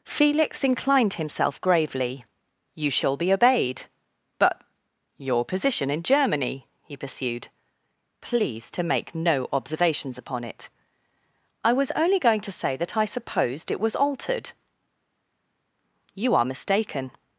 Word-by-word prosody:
Felix 295 0 +2
inclined 260 -4 +3
himself 155 -3 -2
gravely. 135 -8 0 0.5
"You 150 -2 -1
shall 135 0 +1
be 180 +5 +1
obeyed. 240 - +3 0.5
But - - +3 0.5
your 125 -3 0
position 185 - 0
in 155 +4 -2
Germany?" 150 - +1 0.2
he 145 - -11
pursued. 125 -3 -4 0.7
"Please 135 - -2
to 175 - -2
make 170 - -2
no 165 -6 +1
observations 150 -2 0
upon 125 -1 -6
it." 115 - -11 1.0
"I 230 - +5
was 275 +1 +1
only 365 +5 +3
going 225 -8 +3
to 200 -2 -5
say 130 - -2
that 170 +7 -4
I 215 - +4
supposed 205 - -3
it - - -3
was 225 0 0
altered." 285 - -1 1.7
"You 240 +5 +1
are - - +5
mistaken." 130 - -2
170 Hz, 130 wpm, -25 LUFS, -, 1.7 s, I